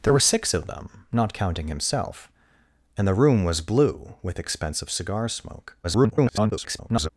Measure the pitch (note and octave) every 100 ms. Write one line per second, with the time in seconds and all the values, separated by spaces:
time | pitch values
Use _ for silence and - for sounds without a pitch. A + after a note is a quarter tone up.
0 | - C#3 - A3+ - E2+ - - - -
1 | - A#2 G#2+ - F#2+ E2+ D#2 D2 - C3+
2 | - - - _ _ _ _ _ _ -
3 | G2 F#2+ D3 A#2 F2 D#2+ D#2+ A2+ C#3 C#2+
4 | - - F#2 E2+ - - D#2 - - -
5 | F2 G#2 A2+ - - - - - F2 F#2+
6 | B2+ - B2+ - G#2+ G#2 - - - A#2
7 | -